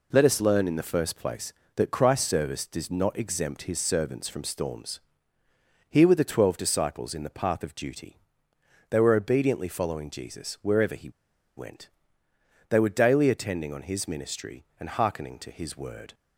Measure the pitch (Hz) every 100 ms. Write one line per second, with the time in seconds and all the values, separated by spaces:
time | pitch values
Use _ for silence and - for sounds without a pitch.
0 | _ 131 143 - 107 104 95 80 - 87
1 | 80 - 65 58 - _ _ - 101 -
2 | 127 135 - 85 71 69 - 82 76 90
3 | 95 - 104 - 76 69 - 85 - 87
4 | 73 62 - 73 - - 69 58 - -
5 | _ _ _ _ _ _ _ _ _ 143
6 | 175 170 135 - 98 90 92 - 73 -
7 | 62 78 73 - 95 82 78 - 69 -
8 | - _ _ _ _ _ _ _ _ 110
9 | 113 107 101 131 135 123 87 - 85 80
10 | 73 69 60 - - - 101 107 107 -
11 | 67 _ _ _ _ - 60 - - _
12 | _ _ _ _ _ _ _ 110 110 98
13 | 117 139 143 113 107 87 76 71 76 98
14 | - 76 69 - 52 62 _ _ 82 -
15 | 110 - 69 64 - - 80 - 65 55
16 | 55 _ _